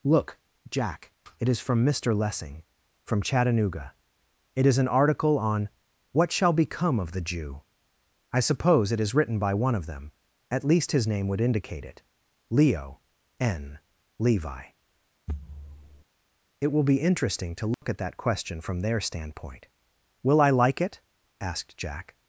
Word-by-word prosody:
"Look, 150 +2 +2 0.3
Jack! - - -5 0.3
It 115 - -1
is 125 -3 +2
from 120 -2 +1
Mister 125 -5 +2
Lessing, 105 -8 -3 0.4
from 100 - -1
Chattanooga. 105 - 0 0.6
It 130 +1 +2
is 135 -1 +6
an 130 - +3
article 150 +3 +3
on 105 -3 -1 0.4
'What 165 +4 +3
shall 175 -1 +4
become 160 -4 +1
of 85 -4 -6
the 95 +1 -5
Jew?' 80 -5 -7 0.7
I 125 - +3
suppose 145 - +4
it 115 - 0
is 110 0 0
written 135 -6 +2
by 100 -1 0
one 120 +5 +1
of 90 -7 -4
them, 75 -1 -12 0.4
at 130 +2 -2
least 155 +2 +3
his 135 -6 +2
name 100 -3 -2
would 100 +2 -2
indicate 115 -4 -2
it - - -18 0.5
Leo 90 - +2 0.4
N. 80 - -3 0.4
Levi. 85 - -1 1.9
It 145 - +1
will 150 0 +2
be 135 -1 +4
interesting 100 - 0
to 110 - -6
look 115 +3 -4
at - - -3
that - - -7
question 80 - -3
from 90 +1 -6
their 110 +1 0
standpoint." 80 -7 -8 0.5
"Will 145 +4 +5
I 140 - +7
like 130 +4 +4
it?" 185 - -3 0.4
asked - - -6
Jack. - - -9
115 Hz, 155 wpm, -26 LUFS, 90-140 Hz, 1.9 s, I